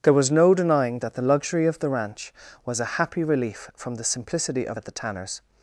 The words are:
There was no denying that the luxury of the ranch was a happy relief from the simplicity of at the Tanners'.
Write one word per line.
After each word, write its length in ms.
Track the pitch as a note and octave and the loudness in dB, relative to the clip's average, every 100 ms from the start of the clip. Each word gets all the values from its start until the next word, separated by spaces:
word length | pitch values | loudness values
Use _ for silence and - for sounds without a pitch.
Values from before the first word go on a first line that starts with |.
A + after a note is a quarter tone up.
There 100 | - | 6
was 180 | C#3 C3 | 4 4
no 240 | D#3 F3+ | 6 6
denying 440 | F#3 E3+ D3 B2 A#2+ | 6 4 2 2 -4
that 140 | A2+ | -6
the 80 | - | -2
luxury 460 | B2+ C#3+ - E3+ D#3+ | 2 2 0 0 0
of 120 | D#3 | 0
the 100 | D3 | -2
ranch 440 | B2+ G#2 G#2+ - _ - - | -2 -4 -8 -18 _ -20 -12
was 140 | - A#2+ | -8 -4
a 180 | A#2 - | -4 -2
happy 260 | E3+ - | -2 -2
relief 460 | D#3 C#3+ A#2 G2+ - | 0 0 -2 -6 -18
from 200 | - - | -12 -10
the 80 | A#2 | -6
simplicity 640 | A2+ B2+ A#2 E3+ - B2+ A2+ | -4 -6 -4 -4 -2 -4 -4
of 120 | A2 | -6
at 80 | |
the 60 | - | -10
Tanners'. 500 | - A#2 F#2+ G2 - _ _ | -10 -8 -8 -10 -14 _ _